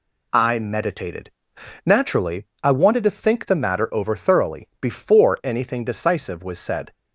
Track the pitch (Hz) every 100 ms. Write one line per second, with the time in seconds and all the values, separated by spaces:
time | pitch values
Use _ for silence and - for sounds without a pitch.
0 | _ _ _ 120 117 120 107 107 104 -
1 | 90 78 - _ _ - - - - 220
2 | 269 117 87 90 - _ 143 135 190 240
3 | 208 - 214 233 - 175 107 92 110 110
4 | 101 107 - 180 90 76 - _ 123 -
5 | - 214 127 92 135 117 131 123 117 110
6 | - 175 - 87 92 90 - 85 69 _
7 | _